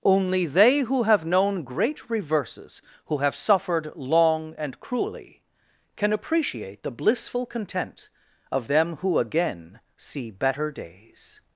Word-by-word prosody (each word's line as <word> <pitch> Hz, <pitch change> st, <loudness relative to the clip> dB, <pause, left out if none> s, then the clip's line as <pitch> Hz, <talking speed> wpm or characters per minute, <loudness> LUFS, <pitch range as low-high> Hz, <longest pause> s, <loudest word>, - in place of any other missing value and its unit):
Only 185 Hz, -2 st, +3 dB
they 210 Hz, -, +6 dB
who 260 Hz, -1 st, +1 dB
have 210 Hz, -7 st, +3 dB
known 190 Hz, +1 st, +2 dB
great 225 Hz, -, -3 dB
reverses, 155 Hz, -, -3 dB, 0.2 s
who 150 Hz, -, -2 dB
have 145 Hz, 0 st, +1 dB
suffered 170 Hz, -6 st, +3 dB
long 160 Hz, +2 st, +2 dB
and 150 Hz, -4 st, -6 dB
cruelly, 250 Hz, -, -5 dB, 0.6 s
can 210 Hz, 0 st, +1 dB
appreciate 130 Hz, -, -2 dB
the -, -, -3 dB
blissful 245 Hz, -, +1 dB
content 230 Hz, -4 st, -6 dB, 0.4 s
of 130 Hz, -4 st, -2 dB
them 160 Hz, +3 st, +2 dB
who 185 Hz, +2 st, 0 dB
again 110 Hz, -, -2 dB, 0.2 s
see 130 Hz, -6 st, +1 dB
better 135 Hz, +8 st, -1 dB
days. 100 Hz, -, -7 dB
165 Hz, 130 wpm, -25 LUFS, 135-205 Hz, 0.6 s, they